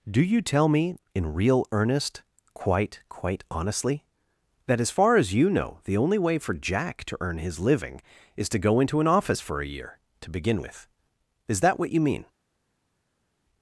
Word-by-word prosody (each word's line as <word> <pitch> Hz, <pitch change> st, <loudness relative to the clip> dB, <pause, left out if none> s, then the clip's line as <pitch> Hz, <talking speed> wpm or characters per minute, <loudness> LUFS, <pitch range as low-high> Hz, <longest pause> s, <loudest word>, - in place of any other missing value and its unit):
Do 115 Hz, +7 st, +3 dB
you 225 Hz, +8 st, +3 dB
tell 155 Hz, -4 st, +3 dB
me, 160 Hz, +4 st, +2 dB, 0.2 s
in 85 Hz, -6 st, -3 dB
real 125 Hz, +8 st, +4 dB
earnest, 115 Hz, +7 st, 0 dB, 0.3 s
quite, -, -, -1 dB
quite -, -, -6 dB
honestly, 105 Hz, -, -2 dB, 0.6 s
that 125 Hz, -2 st, +1 dB
as 120 Hz, -, +1 dB
far 210 Hz, +6 st, +5 dB
as 105 Hz, -, +3 dB
you 130 Hz, -, +6 dB
know 195 Hz, -, -1 dB
the 95 Hz, -, -3 dB
only 155 Hz, -, +2 dB
way 165 Hz, -4 st, +1 dB
for 105 Hz, -9 st, -4 dB
Jack 70 Hz, -4 st, -4 dB
to -, -, -8 dB
earn 85 Hz, -2 st, -4 dB
his 85 Hz, 0 st, -7 dB
living -, -, 0 dB, 0.3 s
is -, -, -3 dB
to -, -, -1 dB
go 105 Hz, +3 st, +3 dB
into 135 Hz, +3 st, +2 dB
an 155 Hz, -, +3 dB
office 185 Hz, +5 st, +3 dB
for 75 Hz, -, -6 dB
a 70 Hz, -, -6 dB
year, 70 Hz, 0 st, -12 dB, 0.2 s
to -, -, -14 dB
begin 105 Hz, +2 st, -1 dB
with? -, -, -15 dB, 0.6 s
Is 105 Hz, -, 0 dB
that 185 Hz, 0 st, +4 dB
what 175 Hz, -, -2 dB
you 165 Hz, -, +2 dB
mean?" 145 Hz, -, 0 dB
125 Hz, 185 wpm, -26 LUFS, 95-160 Hz, 0.6 s, you